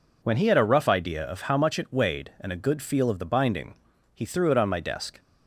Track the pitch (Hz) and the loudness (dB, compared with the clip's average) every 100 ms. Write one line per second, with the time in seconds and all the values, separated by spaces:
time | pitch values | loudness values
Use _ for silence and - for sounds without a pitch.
0 | _ _ 127 113 220 165 107 139 123 95 | _ _ -2 0 4 4 6 4 4 2
1 | 85 78 69 95 - 139 156 - - 127 | 0 -6 -6 -8 -2 0 0 -2 -6 0
2 | 101 71 71 - 98 90 131 147 - 143 | 0 -2 -10 -12 -10 -4 -2 -2 -2 0
3 | 123 92 87 123 135 87 62 - _ _ | 0 -2 -2 0 0 -2 -8 -18 _ _
4 | _ _ 113 180 170 123 101 90 78 - | _ _ -6 0 2 4 2 0 -4 -6
5 | - - _ _ | -10 -14 _ _